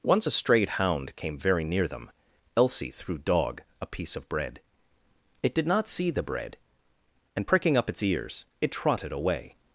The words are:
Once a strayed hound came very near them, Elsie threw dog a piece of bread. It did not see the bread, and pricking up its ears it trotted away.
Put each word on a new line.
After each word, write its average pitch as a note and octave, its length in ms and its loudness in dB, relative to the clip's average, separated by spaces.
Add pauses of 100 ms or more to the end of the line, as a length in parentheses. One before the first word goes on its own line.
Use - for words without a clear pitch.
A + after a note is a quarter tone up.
Once G3 240 4
a D3 60 2
strayed A2+ 400 4
hound D#2+ 440 0
came D#2 220 -6
very F2 280 2
near F2 220 0
them, A#1+ 220 -10 (460)
Elsie A#2 360 2
threw - 260 -8
dog D2 440 0 (200)
a - 60 -8
piece - 280 -6
of - 140 -10
bread. C#2 320 -4 (840)
It B2+ 100 0
did D#3 140 0
not G#3 220 0
see F3+ 220 0
the G#2+ 120 -2
bread, B1+ 340 -8 (800)
and - 140 -4
pricking E3 320 2
up A#2 120 0
its - 140 -2
ears D#2 420 -2 (140)
it - 120 0
trotted A2+ 400 -2
away. C#2+ 440 -2 (180)